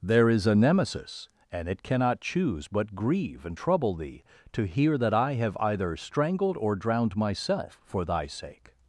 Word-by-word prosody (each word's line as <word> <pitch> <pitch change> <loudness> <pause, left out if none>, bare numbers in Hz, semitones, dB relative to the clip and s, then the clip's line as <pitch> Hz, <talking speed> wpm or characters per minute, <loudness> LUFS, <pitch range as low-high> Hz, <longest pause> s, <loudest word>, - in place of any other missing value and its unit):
There 115 +1 +6
is 115 -2 +3
a 105 - +6
Nemesis, 145 - +2 0.2
and 85 -1 -6
it 95 - -5
cannot 125 -2 +1
choose 160 - -2
but 105 0 -3
grieve 125 - -2
and 85 -1 -9
trouble 170 - +1
thee, 80 -4 -11 0.3
to 115 - -1
hear 145 - +2
that 115 -3 +1
I 130 +6 +3
have 115 -5 -2
either 100 -6 -1
strangled 185 +6 0
or 105 -1 0
drowned 115 +1 0
myself 105 -2 -2
for - - -4
thy - - -2
sake. - - -14
110 Hz, 175 wpm, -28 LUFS, 100-135 Hz, 0.3 s, There